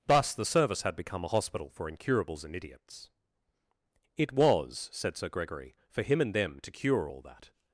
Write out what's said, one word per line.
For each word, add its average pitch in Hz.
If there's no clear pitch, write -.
Thus 143
the 110
service 131
had 90
become 90
a 82
hospital 98
for -
incurables 82
and 78
idiots. -
It 151
was,' 101
said -
Sir 87
Gregory, 78
'for -
him 143
and 117
them 87
to -
cure 120
all 67
that. -